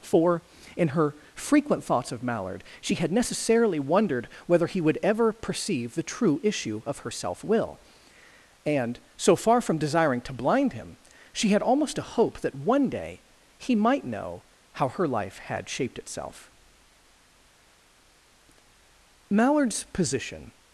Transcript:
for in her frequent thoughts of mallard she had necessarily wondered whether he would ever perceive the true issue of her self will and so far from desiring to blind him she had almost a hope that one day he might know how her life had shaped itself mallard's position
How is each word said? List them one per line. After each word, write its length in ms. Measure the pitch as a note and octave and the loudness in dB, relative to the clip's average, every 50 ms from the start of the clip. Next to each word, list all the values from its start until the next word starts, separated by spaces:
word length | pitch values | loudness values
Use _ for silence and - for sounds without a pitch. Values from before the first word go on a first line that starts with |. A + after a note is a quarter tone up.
for 400 | - - - E3+ D#3+ F3 F3 E3 - - - - - - - | -2 4 4 4 4 4 2 0 -4 -12 -20 -20 -20 -14 -2
in 140 | - F3 D3+ | 0 0 0
her 260 | B2+ E3+ D#3 D3 D3 - - - - | 2 0 0 0 -2 -8 -20 -20 -16
frequent 480 | - - - C#4+ D4+ D4 D4 E3+ - - | -14 0 4 4 4 4 2 -2 -2 0
thoughts 280 | - D#3+ A#2+ B2 - | 0 0 0 0 -4
of 120 | C3+ G#2+ B2 | -8 -6 -4
mallard 400 | B2 A#2+ A2 F#2+ F#2 F#2 F#2+ - - - - | -4 -4 -4 -6 -6 -8 -10 -14 -18 -20 -12
she 140 | - - G#3 | -4 -4 -2
had 160 | - F#3 D3 | 0 0 0
necessarily 680 | F3 A#3+ A#3+ - - - - - A3+ A#3 A#3 G#3+ E3+ D3+ | 2 0 0 0 -4 -4 0 2 4 4 4 2 2 -2
wondered 480 | C3+ C3+ E3 G3+ A3 E3+ C3+ B2 A#2 - - - - | 0 2 2 2 2 2 0 -4 -4 -8 -18 -16 0
whether 180 | - F3 E3+ E3+ | 2 4 4 4
he 140 | - - F#3+ | 2 0 0
would 180 | D#3 D#3 D3 - - | 2 2 2 2 0
ever 280 | F#3 G#3+ G#3+ A#3 A3+ | 0 2 2 2 0
perceive 640 | G#3 - - - F3 - - - F#3 B2 A#2 A#2+ - | 0 -2 -8 -8 -6 -6 -4 -2 -2 -2 -4 -4 -6
the 100 | E3 D#3 | -6 -8
true 380 | - - - B3 F3+ C#3+ - - | -6 -4 0 2 2 2 2 0
issue 380 | G#3+ - - - A#2 G#2+ G#2+ - | -2 -2 -2 -6 -6 -6 -6 -6
of 140 | - C#3 - | -6 -8 -6
her 120 | - A#2+ | -8 -10
self 340 | - - - F#2 F2 - - | -8 -6 -6 -6 -6 -6 -2
will 360 | D#3 A3 A3 C3 D#2+ D2 - - - - - - - - - - - - - - _ _ _ _ | 0 0 0 0 -2 -6 -16 -20 -20 -20 -20 -20 -20 -20 -20 -20 -20 -20 -20 -20 _ _ _ _
and 340 | D3+ D3+ C#3 A#2+ A#2 A#2+ - - _ _ | -2 0 0 0 -2 -6 -10 -14 _ _
so 180 | - - - F3 | 2 4 4 4
far 240 | - - A3 A#3 B3 | 6 4 4 4 4
from 180 | - - D#3+ | 4 0 -2
desiring 440 | D#3 D3 D3 C#3+ E3+ E3 D3+ B2+ B2 | 0 0 0 2 2 4 4 2 0
to 120 | - - C3+ | -4 -8 -10
blind 380 | A#2 B2 D3+ G3 C4 C#4+ B3 | -2 0 2 2 2 2 0
him 240 | - A#2 - E2+ D#2+ - _ - - - - - - | -2 -6 -14 -14 -18 -20 _ -20 -20 -20 -20 -12 -4
she 160 | - - G3 | 0 2 4
had 120 | G#3 G#3 | 4 4
almost 360 | - - B3+ D4 D#4 - - | 4 2 2 2 2 -2 -2
a 180 | - - - - | -6 -8 -4 0
hope 240 | - A3 D3 - - | 2 2 2 0 -4
that 160 | - C#3+ - | -6 -6 -6
one 340 | C#3 C#3 F3 B3+ C#4+ C#4 F#3+ | -4 0 2 2 2 2 0
day 320 | C3+ G2 E2 D#2+ F2+ - _ _ _ _ _ _ _ | -2 -4 -8 -8 -12 -16 _ _ _ _ _ _ _
he 180 | _ - - B3 | _ -2 0 2
might 300 | G#3 G#3+ A#3 C#4 C#4+ - | 4 4 2 2 2 -2
know 380 | B2+ A2 G2 F2+ F2+ F2 - _ _ _ _ _ _ _ | -6 -8 -6 -6 -8 -10 -12 _ _ _ _ _ _ _
how 140 | - D3 | -2 -2
her 200 | B2+ - - F#3 | -2 0 -2 -2
life 320 | D3 B2 G#2+ G2 F#2+ - - | 0 0 -2 -4 -6 -10 -16
had 280 | - - A2+ G2+ G2 - | -10 -8 -8 -6 -6 -8
shaped 300 | - - C#3 A#2 - - | -6 -4 -4 -6 -6 -12
itself 500 | - - - - - - - - - - _ _ _ _ _ _ _ _ _ _ _ _ _ _ _ _ _ _ _ _ _ _ _ _ _ _ _ _ _ _ _ _ _ _ _ _ _ _ _ _ _ _ _ _ _ _ _ _ _ _ _ _ _ _ _ _ | -14 -12 -12 -10 -10 -12 -14 -18 -20 -20 _ _ _ _ _ _ _ _ _ _ _ _ _ _ _ _ _ _ _ _ _ _ _ _ _ _ _ _ _ _ _ _ _ _ _ _ _ _ _ _ _ _ _ _ _ _ _ _ _ _ _ _ _ _ _ _
mallard's 540 | G3+ G#3 A#3 C4+ D4 D4+ C#4+ A3+ - - - | 2 4 4 6 4 4 2 2 0 -4 -8
position 680 | - - - E3+ A2+ C3+ A2+ - - - D#2+ C2+ A2+ _ _ _ _ | -6 -2 -2 0 0 0 -4 -6 -8 -12 -14 -16 -18 _ _ _ _